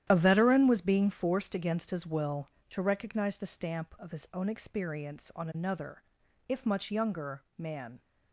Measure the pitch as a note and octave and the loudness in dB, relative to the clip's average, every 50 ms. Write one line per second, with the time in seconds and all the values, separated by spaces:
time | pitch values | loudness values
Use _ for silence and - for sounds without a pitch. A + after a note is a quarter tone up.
0 | _ - G3+ E3+ D#3+ F#3 F#3+ G#3 A3+ B3 C4 C4+ C#4 B3+ A#3+ F#3+ - F#3 G3 G3 | _ 4 4 6 8 6 8 8 6 6 6 6 6 6 4 4 2 2 2 4
1 | G3+ G3+ - - - E3+ F3+ G3 - - - F#3 E3 E3+ E3 E3+ - - F#3 F3 | 4 2 0 0 0 0 0 0 -2 -4 -6 -4 -2 -2 -2 -2 -2 -4 -6 -6
2 | - E3 D#3+ D#3 D3+ D3 D3 C#3+ C#3+ _ _ _ _ _ - G3+ F3+ G3+ G3+ G3 | -4 -4 -2 -2 -2 -2 -4 -6 -8 _ _ _ _ _ -6 0 0 0 0 0
3 | - G3+ - A3 G3+ G3+ G3 - G3+ - - - - E3 E3 E3 D#3+ _ - - | -4 -6 -4 -2 -2 -2 -4 -6 -10 -12 -10 -8 -8 -6 -6 -6 -8 _ -12 -16
4 | G#3+ E3 - D3+ - _ - F3+ F#3 G3+ A3 - - - - G#3+ F#3 E3 D3+ D3+ | -14 -12 -10 -12 -12 _ -8 -6 -4 -4 -6 -6 -12 -8 -6 -6 -4 -4 -6 -6
5 | D3 C#3+ D3 - - - - - E3+ D#3+ D#3+ D#3+ E3+ F#3+ F#3+ E3 D3 C#3 - - | -8 -10 -10 -12 -16 -16 -10 -8 -8 -6 -6 -4 -2 -2 -2 -4 -6 -12 -12 -16
6 | _ _ _ _ _ _ _ _ _ - C4 - - A3+ G3+ F#3+ - - G3+ G#3+ | _ _ _ _ _ _ _ _ _ -4 -4 0 2 2 2 2 0 -4 -2 0
7 | A3+ A3+ F3+ E3 D3 C#3+ C3+ C#3 _ _ _ - E3 D#3+ D#3 C#3+ B2+ A2+ - - | 0 0 -2 -4 -6 -6 -8 -10 _ _ _ -8 -8 -6 -6 -8 -10 -12 -14 -18
8 | _ _ _ _ _ _ | _ _ _ _ _ _